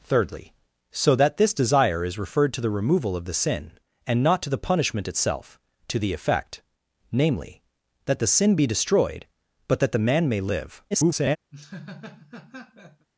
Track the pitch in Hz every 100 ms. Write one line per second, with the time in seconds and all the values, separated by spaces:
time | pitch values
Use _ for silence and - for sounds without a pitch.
0 | - 131 92 71 - _ _ _ _ -
1 | - 127 143 - 208 - 117 139 117 85
2 | 90 95 95 147 147 120 113 104 110 180
3 | 117 90 85 85 160 92 78 - _ _
4 | - 120 143 180 143 135 - 180 135 110
5 | 92 - 101 69 - - _ _ - 117
6 | 101 82 - 95 - - _ _ _ _
7 | _ 117 156 101 - - _ _ _ _
8 | - 139 120 - 208 175 135 107 - 190
9 | 85 78 - _ _ _ - 131 135 117
10 | 107 151 160 104 98 87 67 - _ 202
11 | 175 - 135 151 _ 147 - 185 143 -
12 | 214 - - 220 - 262 226 220 175 147
13 | _